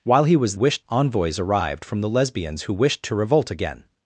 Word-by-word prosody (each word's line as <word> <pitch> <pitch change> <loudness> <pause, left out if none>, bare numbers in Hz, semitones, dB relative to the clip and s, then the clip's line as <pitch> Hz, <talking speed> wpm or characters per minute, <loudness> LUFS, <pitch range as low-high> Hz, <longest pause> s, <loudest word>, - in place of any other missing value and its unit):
While 125 +5 +5
he 170 +3 +5
was 115 -10 +1
wished, 135 +9 +1
envoys 110 - 0
arrived 100 +1 -1
from 105 -2 -5
the 105 - -2
Lesbians 110 - -2
who 105 - -5
wished 140 +8 +1
to 110 - -3
revolt 110 +7 +2
again. - - -7
110 Hz, 205 wpm, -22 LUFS, 100-140 Hz, -, While